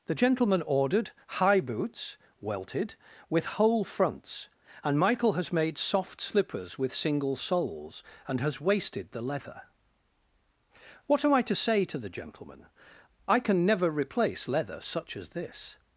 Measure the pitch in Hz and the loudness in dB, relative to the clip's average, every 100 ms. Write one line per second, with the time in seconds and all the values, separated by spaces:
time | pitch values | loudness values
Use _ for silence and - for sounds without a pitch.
0 | - 156 247 254 226 185 151 139 135 202 | -4 2 2 4 4 2 2 2 4 2
1 | 220 - - - 190 202 139 113 226 - | -2 -12 -12 0 4 4 2 -4 -4 -6
2 | - - _ _ 104 98 95 139 208 - | -14 -14 _ _ -4 -4 -4 -4 -4 -8
3 | - - - 160 - - 220 226 185 - | -20 -20 -2 -2 -2 2 2 2 -2 0
4 | 175 - - - - _ _ - 147 143 | 0 0 -12 -14 -16 _ _ -6 0 2
5 | 190 240 233 156 170 170 160 156 - 196 | 2 4 2 0 0 0 0 -2 0 0
6 | 185 - - 208 185 101 92 - 131 - | -2 -10 0 0 0 -6 -8 -4 -4 -2
7 | 156 147 139 131 - 180 135 78 76 - | 0 0 0 -4 -2 0 0 -6 -12 -16
8 | - - - 127 147 143 156 202 - 110 | -20 -16 -6 -2 -2 0 0 0 0 -6
9 | 90 117 120 143 - - - _ _ _ | -8 -6 -6 -6 -8 -18 -20 _ _ _
10 | _ _ _ _ _ _ _ - - - | _ _ _ _ _ _ _ -20 -20 -20
11 | - 285 294 277 240 196 - 214 185 143 | 2 4 6 4 4 0 2 2 2 -4
12 | 104 - 80 - 76 67 - _ - - | -6 -10 -12 -14 -16 -16 -20 _ -20 -20
13 | _ _ - 233 247 185 180 202 175 151 | _ _ 0 2 4 4 4 4 2 0
14 | 135 - 160 - - 143 107 78 - 170 | -2 0 0 0 -2 -2 -2 -8 -6 -8
15 | - 104 90 165 165 - - - _ | -6 -12 -8 -10 -10 -12 -18 -20 _